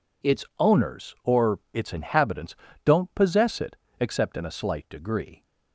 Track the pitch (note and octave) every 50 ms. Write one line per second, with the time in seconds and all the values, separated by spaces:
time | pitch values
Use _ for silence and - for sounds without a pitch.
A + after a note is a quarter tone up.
0 | _ _ _ _ - C#3+ C#3 - - - _ - D3+ G#3 G#3+ D3 G2+ C2+ B1+ -
1 | - - - _ _ - B2 B2 A#2 A2 G#2 - _ _ - A#2 A2 - - E2+
2 | D#2+ - - D#3 - A2+ - - D#2+ - - _ - - - _ _ D3+ D3 F3
3 | F#3 - _ - G3+ F3+ E3 G3+ A#3 A#3 - - - - - _ _ _ _ _
4 | B2 A2+ - - A2 - - - E2+ D#2+ - - - G2+ E2+ D#2+ - _ - D2+
5 | D#2+ G#2 A2+ G2+ - F#2+ E2+ _ _ _ _ _ _ _